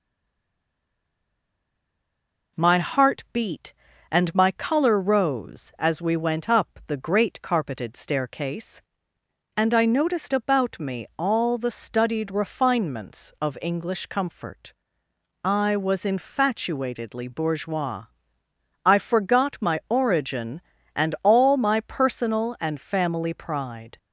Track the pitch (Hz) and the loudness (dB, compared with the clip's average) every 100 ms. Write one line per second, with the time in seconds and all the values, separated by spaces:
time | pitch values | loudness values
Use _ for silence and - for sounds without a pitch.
0 | _ _ _ _ _ _ _ _ _ _ | _ _ _ _ _ _ _ _ _ _
1 | _ _ _ _ _ _ _ _ _ _ | _ _ _ _ _ _ _ _ _ _
2 | _ _ _ _ _ - 170 180 165 - | _ _ _ _ _ 0 4 4 2 4
3 | 269 - - 240 220 156 - _ _ _ | 4 2 -6 -4 -4 -6 -12 _ _ _
4 | _ 175 175 180 190 - - 311 262 208 | _ 2 2 4 2 2 -2 2 4 2
5 | 185 208 175 123 76 60 - - 160 160 | 2 2 2 -2 -8 -12 -14 -2 -2 0
6 | 170 165 160 160 - 233 - - - 143 | -2 0 0 -2 2 2 2 -10 -8 -6
7 | - 202 233 - - 170 147 131 117 - | 0 2 2 -4 -2 -2 -2 -6 -8 -8
8 | - 139 127 - 139 175 - - _ _ | -4 -2 -2 -6 -6 -6 -10 -12 _ _
9 | _ _ _ _ _ - 220 233 226 247 | _ _ _ _ _ 0 2 4 4 2
10 | 320 - - 262 - 269 247 - 143 123 | 0 -2 -2 -2 2 2 2 -4 -8 -6
11 | 107 - 180 220 233 240 240 - - 220 | -10 -6 -2 0 0 -2 -4 -4 -2 0
12 | 226 220 202 196 202 - 254 247 175 123 | 0 -2 -2 -4 -4 0 2 2 0 -4
13 | 98 - - _ 151 143 170 170 170 185 | -8 -12 -14 _ -4 -2 -4 -4 -4 -6
14 | - 202 180 - 104 - - _ _ _ | -4 -4 -4 -6 -14 -14 -20 _ _ _
15 | _ _ _ _ 185 202 208 208 190 190 | _ _ _ _ -2 0 2 0 0 0
16 | 208 190 - - 269 - - 143 131 120 | 0 -2 -4 0 0 0 -4 -4 -4 -6
17 | 113 123 123 123 160 156 - 156 139 101 | -8 -8 -8 -4 -2 -2 -4 -4 -4 -6
18 | 110 _ _ _ _ _ _ _ 180 202 | -10 _ _ _ _ _ _ _ 4 4
19 | - 226 190 247 277 - 185 160 _ 247 | 4 0 4 2 2 -2 -2 -2 _ 0
20 | 262 170 139 127 113 151 _ _ _ - | 2 0 0 -4 -4 -8 _ _ _ -2
21 | 160 - 196 233 269 277 214 220 - - | -2 2 4 6 4 2 2 0 -2 0
22 | 262 - 233 220 226 240 156 151 - 196 | 0 0 -2 0 -2 -4 -4 -4 -4 0
23 | 175 165 165 165 - 147 131 117 113 - | 0 0 -4 -6 -6 -6 -4 -10 -14 -20
24 | _ | _